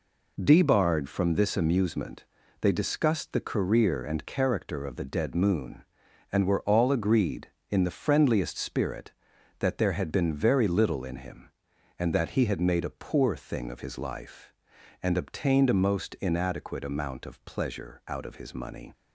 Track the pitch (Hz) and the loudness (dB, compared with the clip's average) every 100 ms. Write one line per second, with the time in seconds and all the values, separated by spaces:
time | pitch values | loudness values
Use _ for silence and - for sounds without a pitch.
0 | _ _ _ - 92 160 147 110 87 80 | _ _ _ -2 6 6 6 4 4 2
1 | 69 - 87 82 104 - 80 90 92 - | -2 -2 0 2 0 0 2 2 0 -4
2 | 52 - _ _ _ _ 104 95 98 - | -8 -12 _ _ _ _ 0 0 -4 0
3 | 156 160 - 123 - 110 92 113 104 69 | 0 0 -4 -6 -4 -2 2 4 2 0
4 | 64 78 - - 135 98 - 71 69 62 | -2 -4 -4 -2 -2 -2 -4 -6 -6 -6
5 | 69 90 78 85 101 82 58 57 - _ | -6 -4 -2 0 2 0 -4 -14 -20 _
6 | _ _ _ 101 95 98 - 107 127 131 | _ _ _ 0 2 0 2 2 2 0
7 | 101 117 87 62 - _ _ 98 90 - | 2 2 2 -4 -12 _ _ 0 0 -2
8 | - 147 143 110 80 - - 139 85 57 | 2 4 4 2 0 -6 -6 -2 -2 -4
9 | - _ _ _ _ _ 95 - 104 85 | -14 _ _ _ _ _ -2 2 0 0
10 | 85 90 85 76 110 135 104 87 101 71 | 0 2 2 2 2 2 2 2 2 0
11 | 65 65 64 52 - _ _ _ _ _ | -6 -10 -12 -16 -20 _ _ _ _ _
12 | 87 85 82 - 110 90 90 87 78 _ | 0 2 0 0 0 2 2 0 -2 _
13 | - 147 127 76 - 73 60 60 67 64 | -2 0 2 -2 -6 -6 -6 -8 -10 -8
14 | 67 55 - - - _ _ _ - _ | -8 -8 -12 -20 -20 _ _ _ -20 _
15 | 90 87 76 - 139 135 131 98 98 98 | 0 0 -2 -4 2 4 4 4 2 0
16 | - - 92 85 92 85 - 71 69 71 | -6 -6 -2 0 0 -4 -6 -8 -4 -4
17 | 71 65 69 64 - - 73 60 58 58 | -4 -8 -12 -16 -12 -6 -6 -6 -14 -16
18 | - 69 58 - 62 65 58 57 57 - | -10 -8 -8 -12 -12 -8 -10 -10 -16 -20
19 | _ | _